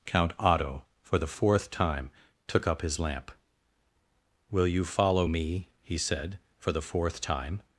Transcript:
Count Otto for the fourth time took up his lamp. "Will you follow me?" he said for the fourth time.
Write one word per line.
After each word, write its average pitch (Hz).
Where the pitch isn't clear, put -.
Count 85
Otto 73
for -
the 80
fourth 104
time 71
took -
up 82
his 78
lamp. 73
"Will 90
you 90
follow 92
me?" 82
he 85
said 82
for -
the 80
fourth 85
time. 76